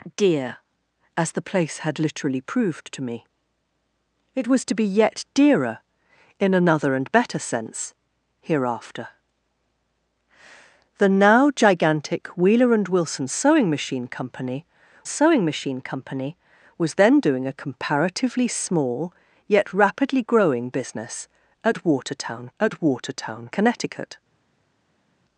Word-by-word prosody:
"Dear" 150 - +1 0.6
as 165 -1 -1
the - - -4
place 175 -7 -3
had 155 +2 -5
literally 150 -4 -3
proved 190 - -3
to - - -9
me, 120 -2 -8 1.1
it 260 -3 -4
was 260 -2 +2
to 250 - -2
be 225 - +1
yet 215 +2 +1
dearer, 280 0 +4 0.6
in 195 -2 +2
another 155 -6 +3
and 130 0 -4
better 230 +2 +2
sense, - - -6 0.5
hereafter. 125 -8 -4 1.9
The 200 - +4
now 210 +9 +7
gigantic 170 - +2
Wheeler 230 +7 +4
and 210 -4 +2
Wilson 170 -7 -1
Sewing 280 - +3
Machine 135 -4 -4
Company 130 +2 -8 0.4
Sewing 300 - +3
Machine 140 -4 -4
Company 135 +2 -8 0.4
was 165 -5 -2
then 220 - +6
doing 130 - 0
a 135 - -4
comparatively 180 - -2
small, 160 - -2 0.3
yet 200 -1 +2
rapidly 250 +7 +2
growing 160 - +2
business 130 -2 -8 0.4
at 225 0 0
Watertown 125 -5 -3
at 220 +1 -1
Watertown, 120 -5 -4
Connecticut. 230 +4 -2
170 Hz, 115 wpm, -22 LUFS, 135-220 Hz, 1.9 s, now